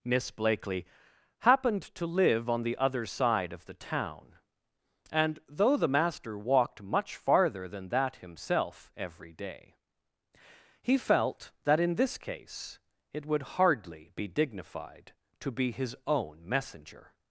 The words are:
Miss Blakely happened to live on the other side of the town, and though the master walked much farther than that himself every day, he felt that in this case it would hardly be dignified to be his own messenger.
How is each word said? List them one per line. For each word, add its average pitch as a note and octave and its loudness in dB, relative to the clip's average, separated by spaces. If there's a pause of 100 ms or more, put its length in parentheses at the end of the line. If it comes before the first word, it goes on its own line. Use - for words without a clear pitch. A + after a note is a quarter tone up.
Miss B2 0
Blakely G#2 0 (540)
happened B3 4 (140)
to F3 -4
live D#3+ 2
on A#2 0
the A#2 -2
other B2+ 0
side G#2 0
of F2+ -14
the F#2 -12
town, E2 -6 (760)
and D#3 0
though G#3 2
the F3+ 2
master C#3 0
walked A#2+ 2
much A#2 -4
farther C#3 2
than F#2+ -8
that C3 0
himself F2+ -4
every E2 -10
day, D#2+ -10 (1080)
he C4 2
felt C3 0 (120)
that D3+ 6
in F3 2
this A#3+ 0
case - -12 (340)
it D3 -6
would D3+ 0
hardly A2 2
be G#2+ -4
dignified F2+ -4 (260)
to C#3 -4
be B2 -2
his A#2+ -6 (120)
own E2+ -2
messenger. G2 -6 (180)